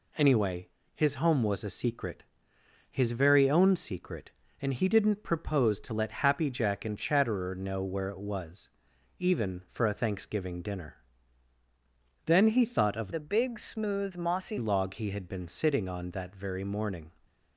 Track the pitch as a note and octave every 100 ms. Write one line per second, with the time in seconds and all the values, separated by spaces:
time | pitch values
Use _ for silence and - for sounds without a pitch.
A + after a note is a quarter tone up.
0 | _ - C#3+ A#2+ G2+ F2+ F#2 _ _ -
1 | D3+ B2+ E3 D3 G#2+ G2+ G2+ - A#2+ -
2 | F#2 - - _ _ _ _ _ _ -
3 | A#2+ A#2 C#3 C#3+ C3+ D#3 F#3+ F#3+ - F2+
4 | - D#2+ - _ _ _ C#3 C3 F#3 A3
5 | G#3+ G#3 - E3+ - D3 A#2 G#2 - G#2+
6 | A2 - C#3 C#3 D3+ B2 G#2+ G2+ A2 G#2
7 | - D3 B2+ G2+ F2+ F#2 G2 F#2+ F#2+ F#2+
8 | F#2+ F#2 G2+ G2 E2 F2+ - _ _ _
9 | _ _ F3+ D#3 G2 F2+ - - A2+ G2+
10 | A2 G2+ - G#2+ F2+ F2 F2 G2 D2+ -
11 | _ _ _ _ _ _ _ _ _ _
12 | _ _ - E3+ A3 A3+ A#3+ - G#2+ A2+
13 | G2 D#3 D3+ G#3 B3+ A3+ - A3 G#3+ G3+
14 | G3 F3+ E3+ F#3 - G#3+ A2 G2 F#2+ -
15 | G#2+ G2+ F2+ F#2+ F2 - D#3 C#3 F#2+ F2+
16 | F2 F#2 F2+ G2 G2 F#2 G2 G#2 G#2+ F2
17 | D#2 _ _ _ _